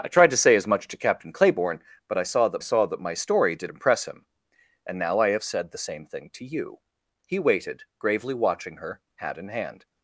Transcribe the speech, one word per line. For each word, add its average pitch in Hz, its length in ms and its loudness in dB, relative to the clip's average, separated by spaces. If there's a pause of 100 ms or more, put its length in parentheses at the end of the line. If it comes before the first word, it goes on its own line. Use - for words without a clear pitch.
I - 40 -10
tried 175 240 6
to 127 60 0
say 123 180 8
as 98 100 2
much 104 220 0
to 101 100 -12
Captain 95 340 -2
Claiborne, 90 480 0 (300)
but 95 80 -2
I 92 60 0
saw 113 260 2
that - 140 -6
saw 110 280 0
that - 140 -8
my 85 120 -6
story 101 440 0
did 85 140 -10
impress 110 340 0
him. - 220 -16 (600)
And 92 120 -8
now 87 200 0
I 110 120 4
have 104 140 -2
said 90 280 -6
the - 60 -14
same 76 280 -12
thing 71 280 -12
to - 100 -16
you" 127 360 -10 (460)
He 185 120 -4
waited, 98 460 0 (140)
gravely 110 360 -2
watching 92 420 -2
her, 82 240 -12 (140)
hat 76 240 -8
in 95 100 -14
hand. 101 380 -10 (180)